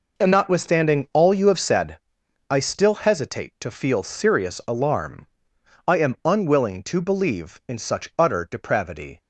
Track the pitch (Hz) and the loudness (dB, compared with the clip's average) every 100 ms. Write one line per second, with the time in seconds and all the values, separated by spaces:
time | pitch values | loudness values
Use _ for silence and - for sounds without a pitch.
0 | _ _ 190 196 196 175 - 165 160 147 | _ _ 4 4 2 -2 2 2 4 0
1 | 139 151 175 196 202 185 - 104 80 80 | 0 2 4 4 2 2 0 0 0 -10
2 | _ _ _ _ _ 139 - - 202 208 | _ _ _ _ _ -2 -2 2 2 4
3 | 214 185 113 - 85 _ 123 - 139 113 | 0 0 -4 -8 -10 _ -12 -4 0 0
4 | - - 214 160 90 - - 120 143 120 | -2 -2 0 2 -2 -8 -8 -2 -2 -2
5 | 76 - - _ _ _ _ _ - 175 | -4 -14 -20 _ _ _ _ _ 0 2
6 | 147 120 160 214 170 143 113 92 - 180 | 2 0 0 0 2 2 2 -4 -6 -4
7 | 180 196 190 95 80 - - 117 - 104 | -2 -2 -2 -2 -8 -16 -12 -10 -4 -6
8 | - - 127 92 87 - - 113 90 78 | -4 0 2 0 -6 -10 -2 -2 -2 -12
9 | 73 69 | -14 -16